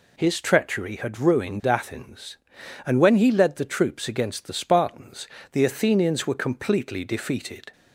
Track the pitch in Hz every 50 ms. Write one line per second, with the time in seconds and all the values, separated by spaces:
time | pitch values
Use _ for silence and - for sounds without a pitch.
0 | _ _ _ - 156 170 175 - - - 185 156 - - - 113 90 92 107 -
1 | - 120 107 110 135 170 170 131 95 95 98 101 - 127 120 117 - - - 73
2 | 64 - - - - - - _ _ _ _ - - - - - - 135 127 127
3 | 160 196 233 196 - 262 226 190 185 165 147 - 143 - - - 175 - - -
4 | - - 113 127 117 104 - - _ - - - - - 180 175 160 - - -
5 | - - - - - - - - - _ _ 139 135 131 135 - - 220 214 196
6 | 180 165 160 131 - - 135 - - 135 127 - - - 208 180 - - 98 95
7 | 90 - 110 - - - 139 113 - - 107 - - - _ _ _ _